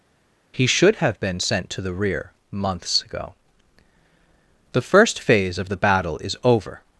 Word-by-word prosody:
He 130 - +1
should 185 - +5
have 160 -5 -1
been 95 -4 -5
sent 105 -3 -1
to - - -7
the 95 -1 -7
rear 95 0 -4 0.2
months 95 -3 -1
ago. - - -12 1.4
The 125 - 0
first 205 - +5
phase 95 -3 +1
of 100 0 -7
the 100 - -5
battle 95 -4 +1
is 100 0 -6
over. 120 -5 +1
100 Hz, 155 wpm, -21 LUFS, 95-125 Hz, 1.4 s, should